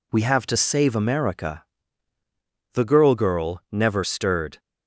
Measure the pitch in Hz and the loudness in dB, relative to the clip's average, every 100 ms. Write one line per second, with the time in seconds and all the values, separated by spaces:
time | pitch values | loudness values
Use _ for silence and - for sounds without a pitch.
0 | _ 113 113 131 - 117 - 147 143 113 | _ -2 0 -2 0 -4 -2 0 0 2
1 | 107 147 123 87 80 76 _ _ _ _ | -2 -2 -4 -4 -8 -10 _ _ _ _
2 | _ _ _ _ _ _ _ - 113 147 | _ _ _ _ _ _ _ -4 2 4
3 | 147 120 101 87 82 87 _ 104 113 101 | 6 4 0 0 -4 -6 _ -2 0 0
4 | 90 - 101 87 76 - _ _ | -4 -4 -2 -2 -4 -12 _ _